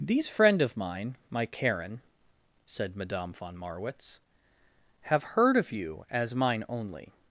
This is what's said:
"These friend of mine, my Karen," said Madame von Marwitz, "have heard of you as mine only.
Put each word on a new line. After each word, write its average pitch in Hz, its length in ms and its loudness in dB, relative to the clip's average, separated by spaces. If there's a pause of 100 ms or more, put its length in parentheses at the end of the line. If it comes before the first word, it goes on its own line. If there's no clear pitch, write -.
"These 254 240 2
friend 208 360 6
of 127 120 0
mine, 98 400 -4 (140)
my 117 160 0
Karen," 107 560 -2 (640)
said 95 320 -6
Madame 92 360 -6
von 87 220 -12
Marwitz, 90 640 -8 (840)
"have 151 220 2
heard 254 320 4
of 233 160 2
you 85 380 -6
as 120 240 -2
mine 123 340 2
only. 107 460 -8 (160)